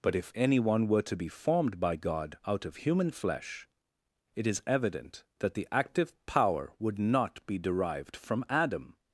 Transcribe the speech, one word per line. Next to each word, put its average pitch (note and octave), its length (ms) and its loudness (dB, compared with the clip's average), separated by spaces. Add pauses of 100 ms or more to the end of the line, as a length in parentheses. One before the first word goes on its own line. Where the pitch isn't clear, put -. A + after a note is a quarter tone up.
But F#2 140 2
if F#2 200 -4
anyone A2+ 520 4
were G#2+ 160 4
to - 120 -4
be E2+ 120 -6
formed D3+ 520 0
by F2 160 2
God D#2+ 500 -4
out G2+ 200 -2
of E2 120 -10
human F3 340 0
flesh, - 560 -6 (680)
it A2+ 120 -2
is G#2 180 -2
evident F#2+ 580 -2 (160)
that - 180 0
the G#2 160 -4
active D3 420 0 (120)
power F2+ 540 2
would G#2+ 200 -2
not A2+ 460 0
be G2+ 120 -4
derived E2+ 580 -2
from A#2 320 -4
Adam. C3 480 -2 (180)